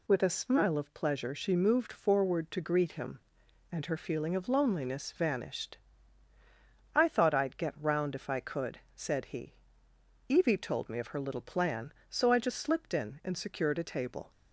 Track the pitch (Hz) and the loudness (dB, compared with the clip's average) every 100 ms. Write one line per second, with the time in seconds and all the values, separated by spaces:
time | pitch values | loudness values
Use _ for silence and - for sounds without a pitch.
0 | - 196 185 - - 262 196 151 143 - | 2 2 4 0 0 2 4 0 -4 -2
1 | 151 143 123 143 - 175 196 247 226 - | 0 0 -4 -4 0 2 4 2 0 -4
2 | - 202 190 175 165 185 160 175 170 - | 2 4 4 0 -2 -6 0 2 0 -2
3 | 127 135 _ _ _ _ _ 170 147 160 | -10 -10 _ _ _ _ _ -6 -4 -4
4 | - 156 156 185 185 269 285 180 127 135 | -2 -2 0 -2 0 2 2 0 -2 -4
5 | - - 165 127 - - - - - - | -8 -2 -2 0 -6 -10 -12 -14 -20 -20
6 | - _ _ - - - - _ _ 294 | -20 _ _ -20 -20 -20 -20 _ _ 2
7 | 320 - 165 139 139 - 165 147 151 151 | 4 4 4 4 0 -2 -6 -2 0 0
8 | 147 139 - 131 - 147 123 - _ - | -2 -4 -4 -4 -4 -4 -4 -8 _ -12
9 | - 139 - 131 - - _ _ _ _ | -4 -4 -4 -10 -10 -18 _ _ _ _
10 | _ _ _ 285 311 190 - 117 - 117 | _ _ _ 4 4 2 0 -4 -2 -6
11 | 117 143 139 123 - 180 180 113 131 - | -4 -4 -4 -6 -4 -2 0 -2 -6 -16
12 | _ - 240 247 247 - - 320 _ 160 | _ 0 2 2 0 -4 -2 -2 _ -4
13 | 110 139 - 180 202 - 156 147 165 151 | -4 -8 -8 -6 -8 -2 0 0 -4 -4
14 | 123 - - _ _ | -4 -8 -12 _ _